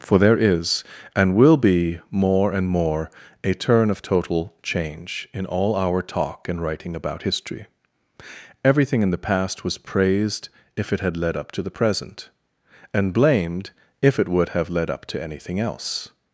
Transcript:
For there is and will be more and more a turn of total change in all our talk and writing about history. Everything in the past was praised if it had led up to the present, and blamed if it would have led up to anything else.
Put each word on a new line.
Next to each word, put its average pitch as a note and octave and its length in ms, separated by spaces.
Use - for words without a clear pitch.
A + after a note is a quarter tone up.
For - 160
there G#2 200
is F2 460
and F#2+ 200
will C#3+ 220
be F2 420
more F#2+ 420
and F#2+ 160
more E2 440
a F#2+ 100
turn A2+ 380
of F#2+ 100
total E2+ 520
change E2 680
in F#2+ 140
all G2 300
our F#2 260
talk - 480
and F2 100
writing E2 360
about - 280
history. - 460
Everything C3+ 380
in G2 100
the F2 60
past F#2+ 480
was F2+ 120
praised G2 720
if G#2 160
it F#2+ 80
had F2+ 160
led E2 180
up D2 160
to - 100
the F2+ 80
present, - 600
and G2 200
blamed G2+ 580
if C#3 160
it G2 120
would F2 200
have E2 200
led E2+ 200
up - 180
to - 140
anything D#2 380
else. - 520